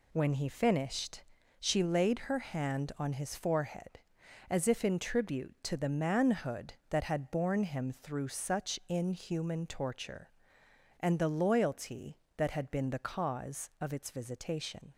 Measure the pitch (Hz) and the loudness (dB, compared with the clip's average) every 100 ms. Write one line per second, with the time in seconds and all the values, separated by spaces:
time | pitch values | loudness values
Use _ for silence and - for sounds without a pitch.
0 | _ 160 147 135 139 - 233 170 131 - | _ 0 2 2 -2 2 4 4 2 -4
1 | - - - - _ _ - 202 175 175 | -6 -10 -18 -20 _ _ 0 2 4 4
2 | 190 240 - 269 - 165 143 135 139 - | 4 2 0 -4 -2 -2 0 0 -4 -2
3 | 147 135 143 - 170 160 143 - - - | -2 -2 -6 -4 2 2 0 -8 -16 -20
4 | _ _ - - - 185 220 233 208 180 | _ _ -20 -20 -2 2 4 4 2 2
5 | - 240 202 135 - - - 147 143 143 | 2 0 0 -4 -4 -10 -6 -2 0 2
6 | 160 208 262 202 135 110 - - _ 156 | 2 4 6 4 0 -4 -8 -16 _ 0
7 | - 147 135 170 180 202 190 143 127 127 | 2 -2 0 0 2 2 0 -2 -4 -6
8 | - 143 139 - - 190 - - - 175 | -6 -4 -2 -4 -2 -2 -2 -8 -2 0
9 | 180 180 - 165 165 165 165 - 135 - | 0 -2 -2 -2 0 -2 -4 -4 -4 -4
10 | - - - _ _ _ - _ _ _ | -10 -10 -16 _ _ _ -20 _ _ _
11 | 175 170 160 156 180 233 170 135 - 113 | 2 4 2 4 4 4 4 0 -10 -10
12 | 95 - _ - 151 156 135 143 135 131 | -12 -14 _ -2 0 0 -2 0 0 -2
13 | - - 160 123 127 143 - _ 151 143 | -4 -2 -2 -2 -6 -8 -10 _ -6 -6
14 | - 135 120 120 - 160 - - - | -6 -8 -8 -8 -4 -4 -4 -10 -16